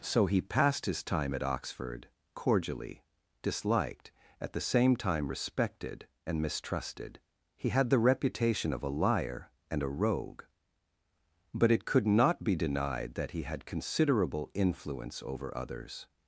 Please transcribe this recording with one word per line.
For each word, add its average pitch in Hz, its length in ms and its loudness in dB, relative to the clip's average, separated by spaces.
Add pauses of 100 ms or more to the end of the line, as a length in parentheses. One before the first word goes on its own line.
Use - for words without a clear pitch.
So 113 220 4
he 92 160 4
passed 143 460 2
his 87 160 -4
time 73 300 0
at 69 100 -2
Oxford, 65 640 -6 (240)
cordially 73 680 -2 (380)
disliked, 101 720 -2 (300)
at - 120 -6
the 80 80 -2
same 127 340 4
time 80 340 -2
respected - 800 -4 (180)
and 80 160 0
mistrusted; - 800 -6 (360)
he - 140 -2
had 123 200 2
the 123 100 6
reputation 117 720 2
of 62 80 -4
a 69 80 -2
liar 73 640 0 (180)
and 76 140 0
a 69 60 0
rogue, 69 540 -2 (1080)
but 113 180 4
it 113 140 2
could 113 220 2
not 117 360 4
be 98 120 2
denied 69 600 -2
that 71 160 -4
he 82 120 -4
had 73 220 -8
considerable 87 880 0
influence 78 680 -2
over 67 340 -6
others. 60 500 -10 (220)